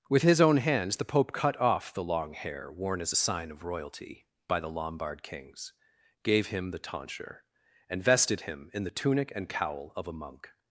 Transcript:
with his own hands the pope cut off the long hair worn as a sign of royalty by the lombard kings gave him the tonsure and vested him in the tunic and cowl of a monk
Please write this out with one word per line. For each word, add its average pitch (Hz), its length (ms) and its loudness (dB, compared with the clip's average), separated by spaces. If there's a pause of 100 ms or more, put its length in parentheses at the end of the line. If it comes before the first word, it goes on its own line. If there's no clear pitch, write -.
with 135 140 6
his 165 200 8
own 156 160 8
hands 117 400 2
the - 80 -4
pope - 280 2
cut - 240 0
off 113 360 2
the 95 100 -4
long 82 300 -2
hair 71 380 -10
worn 92 300 -4
as 85 120 -4
a - 40 0
sign 82 360 -2
of 76 140 -14
royalty - 640 -8 (200)
by 87 140 2
the 78 100 -6
lombard 80 520 -6
kings - 500 -14 (500)
gave 107 260 4
him 92 220 -4
the 85 80 -8
tonsure - 680 -10 (440)
and 92 140 -4
vested 123 400 4
him 73 300 -12
in 104 120 -4
the 90 60 -4
tunic 139 440 0
and 95 140 -6
cowl 73 480 -4
of 92 100 -6
a 85 60 -8
monk 71 400 -14 (180)